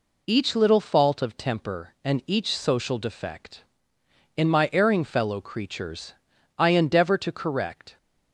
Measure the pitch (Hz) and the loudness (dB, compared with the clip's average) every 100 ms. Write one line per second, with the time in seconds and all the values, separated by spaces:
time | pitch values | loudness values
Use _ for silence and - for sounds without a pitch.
0 | _ _ - 233 269 233 214 214 - 160 | _ _ 0 0 0 2 4 4 4 4
1 | 143 143 120 - 135 113 - 90 85 _ | 4 2 -6 -4 -4 -4 -6 -10 -12 _
2 | 135 135 - 208 - - - 123 - 123 | -4 -4 0 -2 -2 -4 0 0 -2 -4
3 | 110 - 87 80 - - _ _ _ _ | -6 -8 -12 -12 -18 -20 _ _ _ _
4 | _ _ _ - 160 160 151 175 214 196 | _ _ _ -2 2 2 2 2 2 2
5 | 139 127 110 101 - 117 101 - 90 82 | 0 -2 0 -4 -8 -10 -10 -8 -8 -8
6 | - _ _ _ _ - 170 175 156 170 | -14 _ _ _ _ -2 2 4 4 4
7 | 175 196 - - 165 135 87 - - _ | 4 0 -2 -6 -4 -4 -6 -10 -20 _
8 | _ _ _ | _ _ _